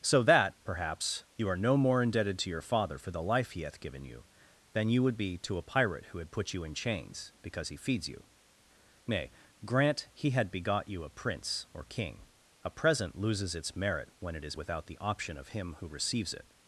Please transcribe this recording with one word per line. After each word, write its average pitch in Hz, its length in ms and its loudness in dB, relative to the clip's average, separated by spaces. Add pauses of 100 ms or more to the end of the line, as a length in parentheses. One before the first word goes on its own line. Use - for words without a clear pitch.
So 135 220 6
that, 117 400 6
perhaps, 85 600 -4 (120)
you 110 100 0
are 92 100 2
no 120 200 6
more 127 240 6
indebted 107 380 2
to - 100 -2
your 82 140 -4
Father 101 340 0
for 90 140 -8
the 82 100 -4
life 113 300 2
he 90 100 -6
hath 73 180 -8
given 67 240 -10
you, 60 200 -14 (500)
than 110 160 2
you 123 140 6
would 127 120 4
be 95 240 -2
to 92 200 -2
a 80 40 -6
Pirate 110 420 0
who - 120 -12
had 80 140 -8
put - 220 -4
you 90 100 -4
in 78 100 -8
Chains, 71 600 -6 (100)
because - 260 -6
he 73 60 -8
feeds 101 340 -2
you: - 140 -14 (840)
Nay, 90 240 -2 (340)
grant 139 480 2
he 147 200 0
had 123 180 2
begot 98 380 -2
you 92 160 -6
a 73 60 -8
Prince, - 640 -6
or - 120 -12
King; 78 400 -6 (400)
a 90 80 -4
Present 131 440 2
loses 101 380 0
its 82 220 -6
merit, 87 340 0 (100)
when 85 160 -6
it 76 80 -8
is 76 140 -8
without 78 320 -6
the 76 120 -12
Option 98 380 -4
of 69 120 -14
him 90 320 -6
who 90 80 -8
receives 80 440 -4
it. - 140 -12 (220)